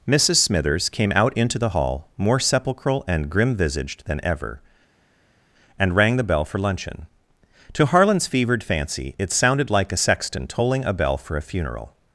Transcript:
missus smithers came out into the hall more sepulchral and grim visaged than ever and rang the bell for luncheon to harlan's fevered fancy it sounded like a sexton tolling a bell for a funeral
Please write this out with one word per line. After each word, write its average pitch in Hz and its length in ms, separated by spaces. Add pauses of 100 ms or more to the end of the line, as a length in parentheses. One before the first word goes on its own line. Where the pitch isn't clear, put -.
missus 147 340
smithers 76 480
came 104 240
out 104 240
into 120 220
the 113 100
hall 71 400 (100)
more 110 220
sepulchral 135 640
and 78 240
grim 110 280
visaged 71 480
than 76 180
ever 64 380 (1200)
and 92 160
rang 110 200
the 127 80
bell 78 220
for - 140
luncheon - 480 (680)
to 156 120
harlan's 185 420
fevered 120 360
fancy 71 540
it 98 140
sounded 131 380
like 98 220
a 92 40
sexton - 540
tolling 127 360
a 98 100
bell 69 240
for - 180
a 73 60
funeral 60 540 (180)